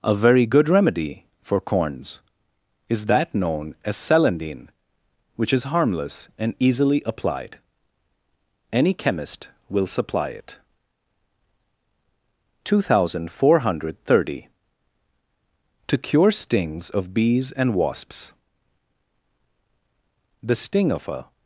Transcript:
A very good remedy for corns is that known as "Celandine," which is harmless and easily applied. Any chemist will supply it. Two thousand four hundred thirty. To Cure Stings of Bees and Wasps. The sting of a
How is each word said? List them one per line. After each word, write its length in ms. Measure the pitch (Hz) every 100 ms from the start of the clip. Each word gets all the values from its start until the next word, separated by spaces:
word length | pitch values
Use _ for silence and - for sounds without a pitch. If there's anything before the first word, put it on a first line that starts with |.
A 120 | 107
very 320 | 104 117 127 117
good 200 | 135 151
remedy 600 | 190 185 85 76 - _ _
for 180 | - 95
corns 600 | - 98 78 65 - - _ _ _ _ _ _ _
is 160 | 113
that 300 | 107 117 170
known 400 | 101 87 78 76 -
as 100 | -
"Celandine," 760 | - - 160 143 85 80 67 62 _ _ _ _ _ _
which 180 | - 113
is 160 | 131 135
harmless 580 | 170 143 85 71 - - -
and 160 | 110 -
easily 460 | 127 123 139 143
applied. 540 | - - 87 67 - - _ _ _ _ _ _ _ _ _ _ _
Any 220 | 113 165
chemist 540 | 185 139 87 71 - - _ _
will 160 | 98
supply 440 | 92 - - 92 71
it. 280 | 53 - - _ _ _ _ _ _ _ _ _ _ _ _ _ _ _ _ _ _ _ _
Two 180 | - 208
thousand 480 | - 107 85 87 85
four 300 | - 135 165
hundred 440 | 120 80 80 -
thirty. 440 | - 117 82 69 - _ _ _ _ _ _ _ _ _ _ _ _ _
To 140 | - 135
Cure 320 | - 147 196
Stings 580 | - - 113 82 78 -
of 240 | 101 92
Bees 380 | 101 117 123 131
and 240 | 131 127
Wasps. 580 | 95 76 - - - - _ _ _ _ _ _ _ _ _ _ _ _ _ _ _ _ _ _ _ _ _
The 140 | 113
sting 360 | 120 - 196 185
of 160 | 80 -
a 240 | 67 - _